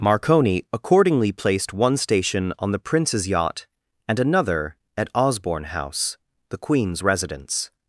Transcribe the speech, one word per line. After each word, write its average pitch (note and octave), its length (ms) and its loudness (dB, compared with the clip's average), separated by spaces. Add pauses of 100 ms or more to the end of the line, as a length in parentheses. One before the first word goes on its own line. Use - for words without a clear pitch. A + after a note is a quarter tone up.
Marconi G#2 600 4 (100)
accordingly D3+ 580 4
placed G2 420 -2
one B2 220 2
station F#2+ 600 0
on G2+ 140 -2
the G2 80 -2
prince's B2 480 -2
yacht E2+ 400 -2 (400)
and A2+ 120 0
another A#2+ 560 0 (220)
at G#2+ 160 -4
Osborne F#2 520 0
House, D2 520 -6 (320)
the - 80 -8
queen's F#2+ 460 -2
residence. F2 680 -4 (200)